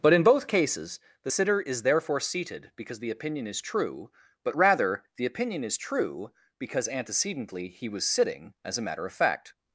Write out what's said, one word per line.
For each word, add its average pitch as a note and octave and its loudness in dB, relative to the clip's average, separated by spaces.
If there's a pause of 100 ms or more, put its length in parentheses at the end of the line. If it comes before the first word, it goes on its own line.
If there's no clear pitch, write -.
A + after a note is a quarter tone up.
But D#3 8
in E3+ 6
both B3+ 6
cases C#3 0 (240)
the C3 -4
sitter G3+ 2
is B2+ -4
therefore C#3+ 2
seated G#2 -8
because A#2 -12
the A2+ -6
opinion C#3+ -6
is G2+ -6
true, F#2+ -6 (340)
but B2 -2
rather C#3+ 4 (120)
the B2 -2
opinion F#3 -4
is G#2+ -2
true F#2+ -4 (280)
because C3 -2
antecedently B2 -4
he A2 -8
was G2+ -6
sitting E2 -2 (100)
as - -6
a A#2 -4
matter E2+ -6
of F#2 -8
fact. - -2 (200)